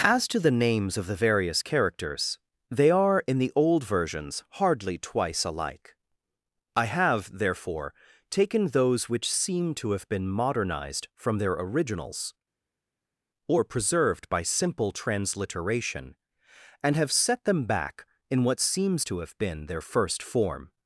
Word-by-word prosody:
As 245 +1 +6
to 235 - +1
the 155 - +4
names 110 -6 +2
of 105 - -3
the 105 +3 -4
various 100 -7 +3
characters, - - -1 0.3
they 145 +2 +6
are 190 +2 +5
in 130 +1 +1
the 130 -1 +1
old 160 +1 +4
versions 80 - -3
hardly 125 - +1
twice - - -1
alike. - - -7 0.8
I - - +4
have, - - +1
therefore, - - -4 0.4
taken 200 0 +2
those 125 -4 +2
which 120 0 -1
seem 175 -4 +1
to 115 -6 -4
have 100 -2 -4
been 95 -3 -2
modernized 95 - -2
from 110 -3 -2
their 100 -3 0
originals, 90 +1 -3 1.1
or - - +4
preserved - - +1
by 85 -2 -1
simple 170 - 0
transliteration, 100 - -3 0.7
and 145 +1 +3
have 150 -3 +1
set 245 0 +4
them 190 -9 +2
back 115 - -3 0.2
in 130 -1 +2
what 125 +1 +1
seems 185 -5 +2
to 90 -3 -5
have 85 - -12
been 80 -8 -4
their - - -6
first - - 0
form. - - -2
120 Hz, 145 wpm, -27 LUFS, 95-160 Hz, 1.1 s, As